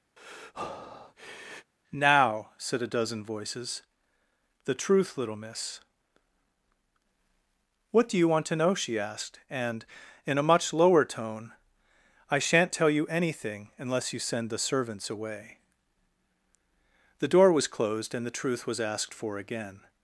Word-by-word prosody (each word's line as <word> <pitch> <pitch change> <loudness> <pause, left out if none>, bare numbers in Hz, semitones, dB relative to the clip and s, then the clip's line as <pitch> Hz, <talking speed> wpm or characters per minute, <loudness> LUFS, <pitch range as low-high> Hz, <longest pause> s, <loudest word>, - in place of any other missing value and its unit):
"Now," 140 -7 +5
said 135 -3 -4
a 120 - -4
dozen 115 -2 -3
voices, 110 +3 -7 0.8
"the - - -1
truth, 195 -2 +2
little 115 -5 -5
miss." 110 +1 -8 2.1
"What 230 +2 +5
do 215 -5 -1
you 170 - +6
want 160 -1 +2
to 165 - -2
know?" 165 +4 +3
she 120 - -2
asked; 105 0 -7
and, 120 -4 -5 0.4
in 140 -3 0
a 145 +2 +1
much 170 +1 +5
lower 170 +2 +7
tone, 110 -1 -10 0.7
"I 145 -1 +2
shan't 170 +6 +5
tell 160 -2 +3
you 150 +1 +1
anything 150 -11 -4
unless 125 -1 -3
you 125 - -7
send 115 -1 -3
the 110 - -5
servants 115 -9 -2
away." 110 0 -10 1.6
The - - -1
door 185 +1 +8
was 145 -6 +3
closed 110 +2 -4
and 120 -1 -5
the 120 -1 -6
truth 125 -4 -4
was 120 -1 -4
asked 105 -2 -3
for 110 -3 -7
again. 100 -1 -10
120 Hz, 135 wpm, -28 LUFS, 110-155 Hz, 2.1 s, door